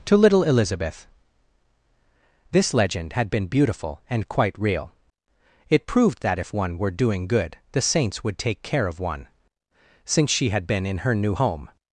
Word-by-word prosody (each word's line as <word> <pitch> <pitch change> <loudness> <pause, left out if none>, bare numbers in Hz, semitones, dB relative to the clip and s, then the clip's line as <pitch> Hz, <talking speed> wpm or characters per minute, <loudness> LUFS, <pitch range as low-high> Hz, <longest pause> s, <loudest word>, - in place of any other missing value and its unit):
To 205 - +6
little 205 -2 +7
Elizabeth 125 - 0 1.4
this 190 +2 +3
legend 85 -5 0
had 120 -4 -1
been 105 -1 -1
beautiful 90 - -1
and 115 -5 -3
quite 100 - 0
real 105 -1 -2 0.8
it 155 - +3
proved 240 -4 +3
that 95 0 -1
if 90 - -7
one 95 -4 -4
were 100 -1 -1
doing 90 -1 -1
good, - - -1
the - - 0
saints - - +1
would - - -5
take - - -3
care - - -1
of 85 -3 -8
one. 80 -6 -6 0.8
Since 150 -5 +2
she 130 - +2
had 105 -5 -2
been 95 +1 -1
in 95 +3 -5
her 125 - +3
new 105 -1 0
home 105 - -2
105 Hz, 170 wpm, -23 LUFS, 90-130 Hz, 1.4 s, little